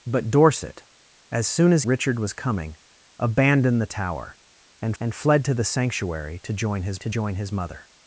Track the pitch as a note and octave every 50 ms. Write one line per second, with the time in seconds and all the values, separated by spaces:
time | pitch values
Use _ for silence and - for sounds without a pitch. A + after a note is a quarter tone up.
0 | _ A#2+ A#2 B2+ - A2+ A2 C#3+ D#3 D#3 - - - - - - - _ _ _
1 | _ _ _ _ _ _ - A#2 A2+ - - - E3+ F3 F3 D#3 A#2+ A2+ B2+ B2
2 | - C#3 A#2+ A#2 G#2+ G2 - - - C3 A2 F#2 D#2 D#2 D#2 _ _ _ _ _
3 | _ _ _ - - A#2 A2 A#2+ C3+ C#3 C#3+ C#3 B2+ B2+ A#2+ A#2 A2 - - -
4 | G2 F2+ E2 C2+ A1+ - - _ _ _ _ _ _ _ _ _ - A2+ G#2+ -
5 | B2 A#2+ - - - D3+ D3 D3 B2+ C#3+ C3 A#2 A2 - - C3+ B2+ B2 - -
6 | G2+ F2+ E2 D#2 D2+ D2+ E2 F2+ - - A2 G2 A2+ G#2+ G2+ G2 F2+ G#2 G2 F2+
7 | - A2+ G#2 A#2 G#2+ G#2 F#2+ F#2+ G#2 G2 G#2 F#2+ F2+ D#2+ - - - _ _ _
8 | _